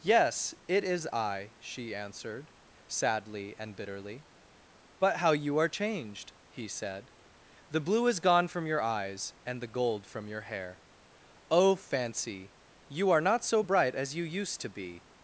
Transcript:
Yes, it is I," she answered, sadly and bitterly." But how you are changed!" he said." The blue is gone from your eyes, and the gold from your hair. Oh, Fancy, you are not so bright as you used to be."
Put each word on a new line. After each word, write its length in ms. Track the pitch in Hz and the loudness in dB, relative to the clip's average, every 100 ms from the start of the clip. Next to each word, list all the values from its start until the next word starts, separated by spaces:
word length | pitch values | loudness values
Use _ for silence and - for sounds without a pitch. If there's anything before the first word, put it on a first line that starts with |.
Yes, 520 | 170 226 139 - - - - | 6 6 6 2 -6 -8 0
it 160 | 190 | 0
is 240 | 196 180 156 | 2 -2 -2
I," 400 | 117 107 98 104 - | -2 -2 -4 -8 -14
she 340 | - - 117 | -14 -10 -6
answered, 600 | 101 101 - 113 113 151 - - - - | -6 -8 -10 -10 -10 -12 -20 -20 -20 -8
sadly 680 | - 127 110 104 104 101 107 | 0 2 0 -4 -8 -8 -10
and 160 | 110 | -12
bitterly." 500 | 98 101 98 101 120 - - - - - - - - | -8 -8 -8 -10 -14 -16 -20 -20 -20 -20 -20 -20 0
But 180 | 190 165 | 2 4
how 140 | 170 | 4
you 280 | 151 147 147 | 4 2 2
are 100 | 160 | 2
changed!" 640 | - 208 202 110 101 - - - | 0 -4 -4 -8 -12 -16 -20 -16
he 200 | - 107 | -10 -8
said." 440 | - 101 95 120 - - - - - - | -6 -6 -6 -12 -20 -20 -20 -20 -20 -6
The 120 | 156 | -4
blue 260 | 151 220 240 | 0 2 2
is 120 | 190 | 4
gone 280 | 185 175 175 | 6 6 4
from 180 | 175 | -4
your 160 | 160 156 | -2 0
eyes, 540 | 113 110 98 98 - - | 0 -2 -4 -6 -10 -10
and 160 | - 123 | -8 -6
the 60 | 117 | -6
gold 400 | 120 120 107 101 | 0 0 0 -6
from 200 | 110 104 | -10 -8
your 140 | 107 | -10
hair. 400 | 104 104 92 92 - - - - - - - | -8 -8 -8 -12 -20 -20 -20 -20 -20 -20 2
Oh, 240 | 165 190 | 6 6
Fancy, 800 | 190 - 131 120 110 120 98 95 - - - - | 4 -2 -4 -2 -6 -6 -8 -12 -20 -20 -20 -10
you 240 | 143 190 | 0 4
are 100 | 160 | 6
not 240 | 170 233 | 4 2
so 160 | - 220 | 2 0
bright 340 | 170 190 131 | 4 4 4
as 200 | 131 135 | 0 -4
you 100 | 151 | -4
used 380 | 165 180 202 - | -4 -4 -6 -6
to 80 | 120 | -8
be." 340 | 101 92 87 - - | -6 -10 -10 -18 -20